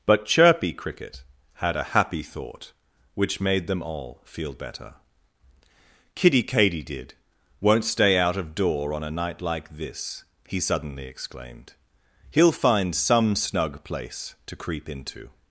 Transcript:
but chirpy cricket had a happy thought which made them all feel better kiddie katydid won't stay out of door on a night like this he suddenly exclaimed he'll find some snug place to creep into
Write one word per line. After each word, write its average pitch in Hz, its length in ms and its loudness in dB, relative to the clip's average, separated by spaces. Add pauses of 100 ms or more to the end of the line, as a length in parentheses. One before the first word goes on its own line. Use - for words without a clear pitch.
but 107 200 4
chirpy 160 480 6
cricket - 500 -12 (320)
had 87 200 -2
a 73 200 -4
happy 82 280 2
thought - 500 -10 (420)
which 98 260 -2
made 98 260 0
them 92 140 -2
all 71 440 -10
feel 76 280 -8
better 60 420 -12 (1200)
kiddie 139 280 4
katydid 78 720 0 (460)
won't 110 260 4
stay 98 320 4
out 90 200 2
of 80 180 -6
door 76 380 0
on 76 100 -4
a 76 80 -6
night 85 300 -4
like 82 280 -4
this 76 540 -10 (240)
he 95 120 -2
suddenly 73 480 -2
exclaimed 62 680 -16 (560)
he'll 165 220 6
find 101 440 2
some 113 400 4
snug 80 480 -4
place - 520 -10 (100)
to - 100 -12
creep 78 320 -8
into 65 440 -12 (180)